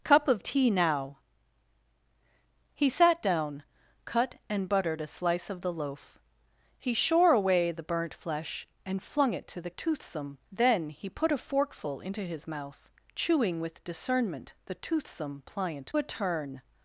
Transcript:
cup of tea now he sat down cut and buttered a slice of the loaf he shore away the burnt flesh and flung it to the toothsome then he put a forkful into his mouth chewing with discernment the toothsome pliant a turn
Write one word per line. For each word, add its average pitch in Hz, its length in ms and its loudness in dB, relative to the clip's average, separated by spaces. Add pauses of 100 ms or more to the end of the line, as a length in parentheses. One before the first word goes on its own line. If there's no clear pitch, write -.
cup 302 240 6
of 226 160 2
tea 262 300 2
now 151 460 0 (1600)
he 285 160 2
sat 339 320 6
down 156 420 0 (420)
cut 247 300 0 (140)
and 196 200 -2
buttered 180 320 0
a 151 60 -4
slice 175 420 -2
of 185 120 -6
the 180 120 -2
loaf 147 440 -6 (640)
he 247 140 -4
shore 330 400 4
away 185 380 2
the 160 120 -8
burnt 165 300 -4
flesh - 540 -6 (180)
and 190 180 -4
flung 269 300 0
it - 160 -6
to 180 120 -8
the 170 80 -8
toothsome 147 680 -6 (120)
then 196 400 0
he 180 200 -10
put 320 220 -2
a 269 60 0
forkful 269 640 -4
into 196 220 -6
his 170 260 -8
mouth 147 420 -10 (240)
chewing 214 460 0
with 165 240 -6
discernment 196 680 -2 (120)
the 185 80 -6
toothsome 147 720 -4
pliant 160 500 -6
a 294 60 2
turn 160 580 -4 (240)